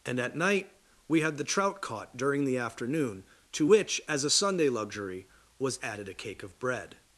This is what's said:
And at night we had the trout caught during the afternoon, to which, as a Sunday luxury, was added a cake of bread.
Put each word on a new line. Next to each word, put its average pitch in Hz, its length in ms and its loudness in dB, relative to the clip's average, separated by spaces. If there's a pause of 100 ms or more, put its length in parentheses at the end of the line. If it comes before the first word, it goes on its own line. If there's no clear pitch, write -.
And 123 140 -2
at 123 160 -4
night 190 340 0 (380)
we 156 140 4
had 151 160 0
the 143 60 -4
trout 196 380 0
caught 104 360 -8
during 139 280 2
the 127 120 0
afternoon, 120 680 -2 (280)
to 151 160 2
which, 196 420 6
as 147 160 0
a 143 80 0
Sunday 185 380 4
luxury, 101 580 -4 (320)
was 131 240 -2
added 104 240 -8
a 95 60 -10
cake - 300 -10
of 98 160 -16
bread. 123 400 -4 (180)